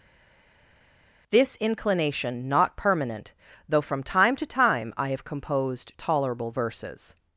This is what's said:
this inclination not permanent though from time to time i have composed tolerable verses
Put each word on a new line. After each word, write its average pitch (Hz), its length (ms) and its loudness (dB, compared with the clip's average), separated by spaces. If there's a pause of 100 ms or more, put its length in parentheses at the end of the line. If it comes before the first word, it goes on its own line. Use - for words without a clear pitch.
(1300)
this 254 240 6
inclination 151 920 -2
not 143 300 2
permanent 135 560 -2 (340)
though 151 140 2
from 139 220 -4
time 208 320 4
to 294 100 -6
time 175 500 0
i 135 140 -4
have 135 140 -4
composed 135 720 -4
tolerable 127 540 -2
verses 113 640 -6 (220)